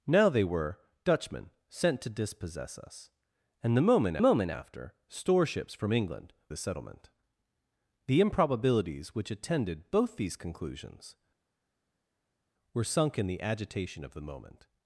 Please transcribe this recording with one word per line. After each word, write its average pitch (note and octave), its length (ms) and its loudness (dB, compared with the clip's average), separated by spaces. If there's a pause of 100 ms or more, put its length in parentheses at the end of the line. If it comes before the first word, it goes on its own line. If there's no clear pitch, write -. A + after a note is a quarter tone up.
Now F#3+ 220 6
they A#2+ 140 4
were E2+ 360 -2 (240)
Dutchmen G#2 460 0 (200)
sent D#3+ 320 0
to - 80 -8
dispossess F2 680 -6
us, - 340 -18 (520)
and A#2 140 4
the C3 40 6
moment D#3+ 360 4
moment C#3 340 4
after - 440 -10 (140)
storeships - 640 0
from G#2+ 180 -2
England, E2+ 400 -4 (160)
the D2+ 80 -12
settlement. A#1+ 540 -10 (960)
The C3+ 140 4
improbabilities A#2+ 920 2
which G#2+ 160 -4
attended G2+ 600 -4
both A#3 260 0
these F#2 200 -4
conclusions, - 800 -12 (1600)
were A#2 120 0
sunk D#3 340 0
in G2 80 0
the F#2 140 -4
agitation G2+ 640 -4
of - 80 -14
the D#2+ 80 -12
moment. C2+ 460 -14 (180)